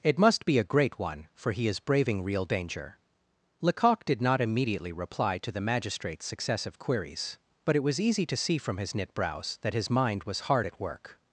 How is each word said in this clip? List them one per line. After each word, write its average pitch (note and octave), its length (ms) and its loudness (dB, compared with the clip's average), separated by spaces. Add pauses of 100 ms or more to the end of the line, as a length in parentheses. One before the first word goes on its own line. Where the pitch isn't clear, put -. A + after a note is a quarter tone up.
It C#3+ 140 2
must G#3+ 280 4
be D3 120 4
a A2+ 60 4
great C#3 340 2
one, D#2 380 -6
for - 160 -2
he A2+ 160 0
is G2+ 120 0
braving B2+ 440 2
real G2 200 0
danger!" F2 540 -4 (640)
Lecoq A3 420 4
did B2 160 0
not B2+ 220 4
immediately A2 500 0
reply F#2 460 -2
to - 140 -6
the F#2+ 100 -2
magistrate's G#2+ 640 -2
successive - 540 -6
queries, - 580 -4 (280)
but D#3 100 2
it C#3+ 80 2
was C#3 160 0
easy G#3 260 2
to C#3 100 -2
see E3 220 0
from G#2+ 200 -4
his F#2+ 180 -6
knit F#2+ 180 -2
brows - 480 -4
that G#2+ 140 -2
his A2 160 -2
mind A#2+ 320 0
was - 240 -8
hard A#2+ 200 2
at - 140 -10
work. - 400 -10 (140)